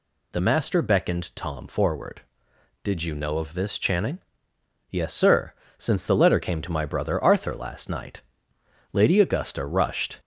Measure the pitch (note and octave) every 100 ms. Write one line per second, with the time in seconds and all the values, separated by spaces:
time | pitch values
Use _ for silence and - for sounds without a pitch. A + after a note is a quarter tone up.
0 | _ _ _ F2+ F#2 E3 - F3+ A2 G2
1 | - F2 - - D#2 C2+ - - F#2+ D2+
2 | G1+ - _ _ _ _ _ _ G2+ F2+
3 | E2 D2 D2 D#2 D#2 E2+ G2+ - - F2+
4 | G#2+ F3+ _ _ _ _ _ _ _ F2+
5 | E2 - G3 F#2 - _ _ _ - G2+
6 | - G2+ E3+ G#2 - E2 E2 D#2+ D2+ D2
7 | C#2+ F2 C#3+ G3+ - A1+ A#1+ - - C#2+
8 | A1 - _ _ _ _ _ _ _ G2
9 | A2+ G3 F#3+ D#2+ - - C#2+ F2 D#2 -
10 | - -